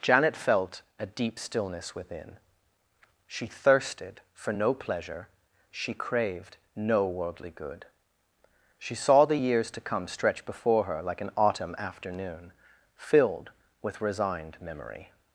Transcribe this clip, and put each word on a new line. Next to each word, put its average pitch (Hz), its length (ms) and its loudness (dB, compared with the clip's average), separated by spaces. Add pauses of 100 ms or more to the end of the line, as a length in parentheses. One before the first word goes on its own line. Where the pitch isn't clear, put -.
Janet 139 340 4
felt 98 460 0 (180)
a 107 60 -4
deep 113 340 -6
stillness 92 560 -6
within. 87 440 -12 (880)
She - 200 -8
thirsted - 760 2 (120)
for - 200 -4
no 104 200 2
pleasure; 90 560 -6 (440)
she - 200 -8
craved 104 640 -4 (200)
no 107 320 2
worldly 87 420 -6
good. 78 340 -10 (920)
She - 160 -10
saw 139 300 8
the 151 120 2
years 123 360 2
to - 100 -12
come 92 260 -4
stretch - 380 0
before 113 400 2
her 82 180 -4
like 87 200 -6
an 101 160 -6
autumn 98 400 2
afternoon, 90 760 -8 (460)
filled 123 540 2 (300)
with 107 200 -6
resigned 95 580 -2
memory. 71 520 -12 (220)